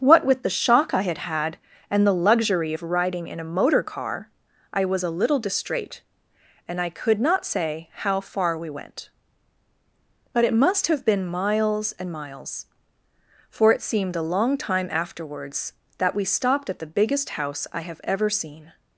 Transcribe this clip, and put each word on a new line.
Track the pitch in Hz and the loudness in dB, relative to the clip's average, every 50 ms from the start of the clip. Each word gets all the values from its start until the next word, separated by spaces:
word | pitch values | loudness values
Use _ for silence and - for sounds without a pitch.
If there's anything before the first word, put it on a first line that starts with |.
What | 262 254 311 - - | 10 8 8 8 8
with | 262 262 262 | 4 2 2
the | - 196 | 2 -4
shock | - - - - 233 254 320 - - | -2 -2 4 4 4 4 4 2 0
I | 185 196 | 0 0
had | 190 160 - | 0 -4 -4
had | - 175 160 156 151 160 160 _ _ _ - - _ | -6 -4 -2 -2 -2 -4 -6 _ _ _ -20 -20 _
and | _ 208 202 202 | _ 2 4 4
the | 208 185 175 170 | 4 4 4 4
luxury | 196 233 226 226 214 196 175 160 156 | 4 4 4 2 0 0 0 0 -2
of | 156 160 170 | -4 -6 -4
riding | 165 175 180 175 185 180 175 170 | -2 -2 0 0 0 -2 -6 -8
in | - 170 165 | -8 -8 -10
a | 165 160 | -8 -4
motor | 165 180 220 302 339 226 | 0 2 2 4 4 2
car, | - - - 139 127 110 113 - 214 _ _ _ _ _ _ _ _ _ | 0 -2 -8 -6 -6 -6 -6 -6 -10 _ _ _ _ _ _ _ _ _
I | - 196 196 | -2 -2 0
was | 185 190 185 | 0 0 -2
a | 180 170 | -2 -2
little | 165 170 208 262 302 262 | 0 0 0 2 2 0
distrait, | 208 196 - - - - 165 143 - - - - _ _ _ _ _ _ _ _ _ _ _ _ _ - | 0 -4 -6 -6 -4 -4 -4 -4 -4 -8 -14 -20 _ _ _ _ _ _ _ _ _ _ _ _ _ -8
and | 175 180 | -6 -4
I | 175 175 | -4 -6
could | _ - - 233 220 208 | _ -4 2 2 2 4
not | 233 311 359 - - | 4 2 2 0 -2
say | - - 190 165 156 151 160 170 _ - | -4 -2 -2 -2 -2 -4 -6 -10 _ -14
how | - - 202 196 196 | -4 -2 0 0 0
far | 196 - - 196 185 170 165 | -2 -4 -4 0 0 0 0
we | 160 165 160 | -2 -6 -6
went. | 139 139 - 50 _ - - _ _ _ _ _ _ _ _ _ _ _ _ _ _ _ _ _ _ _ _ _ _ _ _ _ | -8 -8 -10 -12 _ -16 -16 _ _ _ _ _ _ _ _ _ _ _ _ _ _ _ _ _ _ _ _ _ _ _ _ _
But | _ 240 240 | _ 2 2
it | 220 | 4
must | 220 226 262 349 403 - - | 4 4 4 4 2 0 2
have | - 330 247 - | 2 0 2 2
been | 220 208 196 185 | 2 2 2 0
miles | 175 175 180 190 208 214 214 220 214 214 214 214 - - - | -4 -4 -2 0 0 2 2 2 0 0 -2 -4 -6 -8 -6
and | 185 180 | -6 -6
miles, | 165 156 147 139 139 135 143 - - - - _ _ _ _ _ _ _ _ _ _ _ _ _ _ _ _ _ | -6 -8 -8 -10 -12 -12 -12 -12 -12 -12 -14 _ _ _ _ _ _ _ _ _ _ _ _ _ _ _ _ _
for | - - 220 220 | 0 4 6 6
it | 226 233 | 6 4
seemed | - - - 208 190 185 175 | 0 -2 -2 -2 -2 0 -2
a | 170 | -2
long | 160 160 175 190 226 254 285 | -2 0 0 0 2 2 0
time | 277 - - 185 185 185 - | -2 -2 -2 -2 -2 -2 -2
afterwards | - 160 175 180 - - 165 143 147 143 143 139 143 - - - _ _ _ _ _ | -2 -4 -4 -4 -8 -12 -10 -8 -8 -10 -10 -8 -8 -8 -10 -10 _ _ _ _ _
that | _ 190 180 - | _ -2 0 0
we | 208 | 0
stopped | 196 - - - - 247 269 285 277 - | -2 -2 -2 0 2 0 0 0 -2 -6
at | - - | -6 -6
the | 160 | -8
biggest | 151 165 202 208 220 269 277 - - | -4 2 2 2 2 2 -2 -2 -6
house | - - 147 143 143 - - - | -6 -4 -4 -4 -4 -8 -10 -8
I | - 175 | -8 -8
have | 160 175 165 - - | -8 -8 -12 -8 -4
ever | - 196 190 214 208 | -4 0 0 0 0
seen. | - - - 151 147 160 151 165 _ _ _ _ _ | 0 -2 -6 -8 -12 -16 -20 -20 _ _ _ _ _